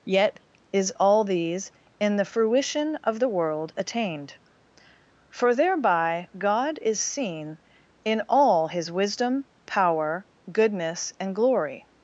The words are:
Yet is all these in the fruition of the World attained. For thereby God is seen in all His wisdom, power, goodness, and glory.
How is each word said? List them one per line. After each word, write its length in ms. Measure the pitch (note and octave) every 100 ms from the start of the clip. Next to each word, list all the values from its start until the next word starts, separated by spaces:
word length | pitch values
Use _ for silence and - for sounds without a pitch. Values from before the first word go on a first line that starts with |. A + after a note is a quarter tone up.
Yet 360 | - F#3+ G#3 - _ _ _
is 180 | G3 F#3+ -
all 260 | G3 G#3+
these 460 | G3+ F3+ E3 F3+ - _ _ _
in 160 | G#3
the 100 | G3+
fruition 720 | G3 A3+ A3 B3 C4+ D4 D4+ D4+
of 160 | - A3
the 100 | B3+
World 420 | F#3+ D#3+ D#3 D#3+ -
attained. 560 | F#3+ A#3 G#3+ D3+ C#3+ - _ _ _ _ _ _ _ _ _
For 240 | - B3
thereby 720 | A#3+ F4 F#4 A3+ E3+ E3 E3+ F3+
God 440 | F#3 G3+ G#3+ C#4+ D#4
is 180 | A3 G#3+
seen 600 | - - A3+ D#3+ D3+ - _ _ _ _
in 200 | A3 A3 -
all 420 | C4 C#4 F3 D#3+
His 220 | E3+ E3
wisdom, 560 | F3 G3+ - B3 C4+ - _ -
power, 600 | G#3 F3+ D#3+ D#3 E3+ - _ -
goodness, 640 | E3+ A3 G3+ E3 E3+ - -
and 160 | F#3+ F#3+
glory. 500 | B3 A#3 D3+ C3 _ _